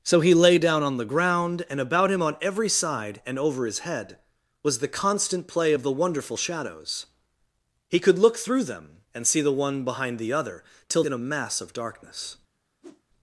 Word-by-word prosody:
So 175 - +5
he 175 +2 +7
lay 175 +1 +8
down 160 -2 +2
on 140 -2 -1
the 120 - -4
ground, 175 +4 0
and 140 0 -5
about 170 +9 +2
him 190 -2 0
on 155 -1 -1
every 205 +2 -1
side, 110 - 0
and 130 +1 -6
over 135 -3 -1
his 110 -3 -3
head, - - -8 0.5
was 145 -5 +1
the 145 - -2
constant 200 -3 -1
play 165 -3 +1
of 150 - +1
the 140 - -1
wonderful 140 -6 -2
shadows. 150 - -5 0.8
He 175 - +3
could 185 0 +5
look 230 +3 +6
through 245 +3 -1
them, 80 - -13 0.2
and 120 0 -6
see 150 +7 +5
the 145 -1 +2
one 140 -1 -2
behind 130 -1 -4
the 110 0 -5
other, - - -4 0.2
till 165 - +2
in 150 - -2
a 130 - -4
mass 140 +4 -3
of - - -15
darkness. - - -10
155 Hz, 195 wpm, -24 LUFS, 130-175 Hz, 0.8 s, lay